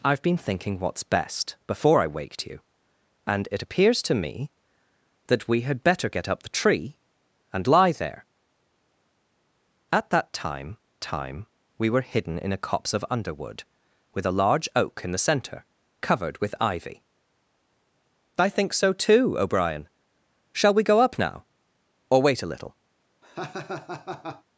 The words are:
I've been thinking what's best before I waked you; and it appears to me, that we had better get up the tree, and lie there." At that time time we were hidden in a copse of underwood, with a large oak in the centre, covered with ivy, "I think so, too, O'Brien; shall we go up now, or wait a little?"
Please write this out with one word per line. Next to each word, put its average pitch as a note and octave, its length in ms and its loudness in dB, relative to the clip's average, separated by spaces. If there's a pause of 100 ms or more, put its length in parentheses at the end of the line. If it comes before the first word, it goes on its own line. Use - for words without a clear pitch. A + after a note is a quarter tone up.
I've C#3 180 0
been F3 160 2
thinking G2 420 -4
what's - 240 -4
best - 540 -4 (100)
before D3 340 4
I E2 60 0
waked D2+ 400 -8
you; - 140 -16 (680)
and G2+ 240 -2
it G2+ 100 -4
appears G#3+ 400 2
to - 140 0
me, F#2+ 340 -4 (760)
that B2 200 2
we A#2 140 2
had C3 220 -4
better E3+ 260 2
get F#2 180 -4
up - 140 -2
the - 160 -10
tree, C#3 400 0 (560)
and F#2+ 140 -2
lie F3 240 6
there." - 340 -8 (1700)
At G#3 180 0
that - 240 0
time C#2+ 440 -8 (240)
time C#2+ 460 -8 (300)
we A2 140 0
were B2+ 220 -2
hidden E2 260 -2
in G2 140 -4
a F#2+ 100 -6
copse - 300 -4
of G#2 180 -2
underwood, D#2 540 -6 (500)
with F#2+ 100 -4
a F#2+ 140 2
large A#2 380 2
oak - 260 0
in F2+ 80 -6
the F#2 140 -2
centre, - 400 -2 (360)
covered F#2+ 380 -2
with G#2 220 -4
ivy, G2 420 -4 (1400)
"I F#3 100 4
think G3+ 240 0
so, F#3+ 200 2
too, G#3+ 440 4
O'Brien; E2+ 520 0 (640)
shall G3+ 200 4
we G#3 120 4
go G#3+ 160 6
up B3 180 2
now, D#2 240 -2 (680)
or C3 140 6
wait C3+ 200 2
a E2+ 80 -6
little?" - 260 -10 (1800)